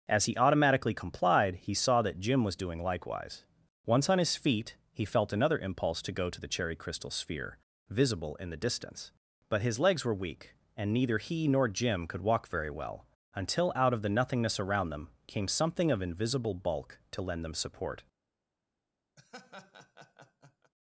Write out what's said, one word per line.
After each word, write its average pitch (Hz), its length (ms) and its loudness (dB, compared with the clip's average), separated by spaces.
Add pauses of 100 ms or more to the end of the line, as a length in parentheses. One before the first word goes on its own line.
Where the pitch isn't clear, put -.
As 107 180 4
he 110 100 -2
automatically 135 580 4
complied 107 600 2
he 101 180 -6
saw 120 280 4
that 98 180 -2
Jim 120 240 0
was 98 120 0
doing 85 260 -6
likewise. 60 640 -6 (400)
Once 127 240 4
on 190 100 4
his 170 160 2
feet 113 400 0 (180)
he 110 120 -2
felt 104 280 2
another 135 260 2
impulse 87 420 -2
to - 100 -6
go 90 180 -2
to - 120 -10
the 87 60 -8
cherry 82 280 -2
crystal - 360 -8
sphere, 69 460 -6 (320)
visible 98 480 0
in 90 120 -8
the 80 140 -6
distance; - 480 -6 (360)
but 107 140 0
his 113 180 0
legs 170 240 2
were 117 100 0
weak, 92 420 -6 (200)
and 104 160 -2
neither 117 280 2
he 160 280 -2
nor 135 200 4
Jim 98 400 0
could 95 140 -8
walk 104 260 2
very 78 240 -4
well 62 340 -8 (280)
until 165 420 0
out 127 180 4
of 113 80 -2
the 104 80 0
nothingness 117 500 2
around 98 300 0
them 76 200 -8 (160)
came 101 220 -4
something 165 440 0
of 104 100 2
invisible 110 520 -2
bulk 85 460 -4 (120)
to - 100 -6
lend 87 240 -4
them 80 80 -6
support. - 500 -6 (2750)